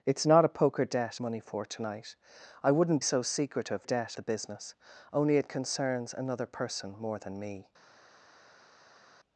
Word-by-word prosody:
It's 135 +3 +1
not 160 +1 +10
a - - +3
poker 140 -3 +2
debt 120 -3 -3
money 115 -2 -4
for 105 -1 -7
tonight; 110 -1 -8 0.5
I 135 - +7
wouldn't 165 -2 +4
so 130 -1 +2
secretive 120 -7 -2
debt 120 -3 -3
the - - -10
business, 105 -2 -6 0.4
only 145 0 +4
it 140 - 0
concerns 130 -2 -2
another 130 -2 -4
person 100 -2 -6
more 110 -1 -5
than 100 0 -11
me." 100 -2 -11
125 Hz, 150 wpm, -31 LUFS, 110-140 Hz, 0.5 s, not